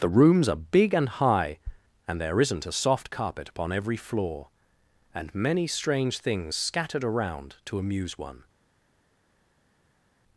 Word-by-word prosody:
The - - +2
rooms 155 - +7
are - - +1
big 80 - +4
and 165 -6 +3
high, 75 - +1 0.5
and 85 0 -4
there 80 -1 +1
isn't - - +1
a - - -8
soft - - +1
carpet - - -6
upon 85 +1 -6
every 105 +4 -2
floor 95 -10 -5 0.6
and 80 -1 -9
many 165 - 0
strange 135 -4 -1
things 95 - -3
scattered 160 -4 -1
around 95 - -4
to 100 - -5
amuse 95 -3 -5
one. 65 -3 -12
100 Hz, 140 wpm, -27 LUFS, 80-140 Hz, 0.6 s, rooms